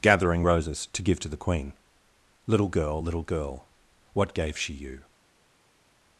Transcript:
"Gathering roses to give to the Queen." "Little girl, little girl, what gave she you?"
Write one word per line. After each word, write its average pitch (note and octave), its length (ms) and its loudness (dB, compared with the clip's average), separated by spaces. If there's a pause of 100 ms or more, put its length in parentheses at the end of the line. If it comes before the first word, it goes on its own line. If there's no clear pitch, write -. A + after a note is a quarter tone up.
"Gathering E2+ 440 6
roses E2 440 2
to - 160 -8
give F2+ 160 0
to - 100 -10
the D2 60 -8
Queen." D2 380 -4 (720)
"Little G2+ 220 2
girl, D#2 340 -2
little E2 220 -4
girl, C#2+ 480 -6 (420)
what G2 220 0
gave D#2 200 -2
she - 200 -6
you?" C2+ 300 -14 (1160)